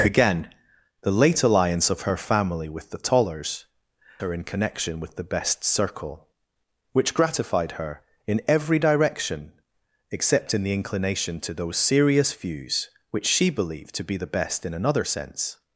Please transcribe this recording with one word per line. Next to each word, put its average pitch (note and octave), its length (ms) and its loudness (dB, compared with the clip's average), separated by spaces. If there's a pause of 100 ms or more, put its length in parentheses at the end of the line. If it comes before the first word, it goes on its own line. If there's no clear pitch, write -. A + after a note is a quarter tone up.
Again, G2 440 4 (540)
the G2+ 80 2
late C#3+ 320 4
alliance F2+ 480 4
of F#2 100 -2
her F#2+ 160 0
family F2 500 -2
with D#2 220 -10
the - 80 -10
Tollers F2+ 680 -2 (520)
her F2+ 160 -4
in F2 120 -4
connection F#2 560 -4
with - 160 -10
the F2 80 -8
best - 400 -4
circle, - 640 -2 (640)
which B2+ 200 2
gratified G#2+ 600 0
her D2+ 300 -10 (220)
in G#2+ 220 0
every D#3 320 2
direction D3 720 0 (600)
except - 420 0
in G#2 100 2
the G2 100 0
inclination F#2+ 680 -2
to - 120 -6
those E2+ 220 -6
serious C#3+ 580 4
views - 560 -6 (220)
which - 160 -2
she - 220 2
believed F2+ 460 -4
to F#2 100 -6
be G2 100 -2
the F2 140 -4
best - 360 -4
in E2+ 100 -4
another A2 300 0
sense. - 540 -6 (180)